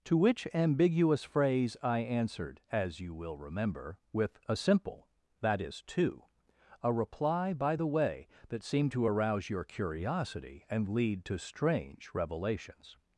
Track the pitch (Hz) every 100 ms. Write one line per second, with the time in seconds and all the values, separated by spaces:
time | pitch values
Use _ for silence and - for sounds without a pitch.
0 | - 165 208 247 - 165 165 139 180 165
1 | 165 147 - 147 139 127 123 - 127 117
2 | 113 120 113 - 76 - _ 113 92 82
3 | 90 80 82 73 73 87 110 76 69 -
4 | _ 107 107 - - 110 - 196 - -
5 | _ _ _ _ 110 104 98 - - -
6 | 160 64 - _ _ _ _ - 120 117
7 | 107 - 147 170 190 156 139 156 160 156
8 | 135 67 - - - 117 - 143 147 123
9 | 113 104 107 104 - 95 87 - 92 78
10 | 95 175 139 80 67 69 _ 110 101 110
11 | 117 98 - 98 - - 151 147 69 73
12 | - 90 82 82 101 104 - - - -
13 | _